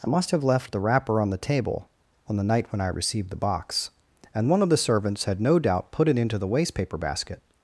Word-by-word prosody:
"I - - -3
must 180 +1 +1
have 175 -5 +1
left 130 -2 +2
the 105 - -3
wrapper 110 +1 +2
on 105 - +1
the 95 - -2
table 135 0 -2 0.4
on 105 - -2
the 100 - -1
night 115 +3 +1
when 105 - -3
I 95 - -1
received 90 +2 -2
the 100 - -9
box, - - -2 0.4
and 110 +4 0
one 190 +3 +5
of 185 - +2
the 155 - +7
servants 105 -5 +1
had 100 -1 -2
no 155 +10 +5
doubt 90 - -1
put 160 0 +2
it 150 - +4
into 115 -2 0
the 95 -1 -4
waste 155 - +1
paper 95 -5 -5
basket. 80 -3 -5
110 Hz, 250 wpm, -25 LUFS, 100-135 Hz, 0.4 s, the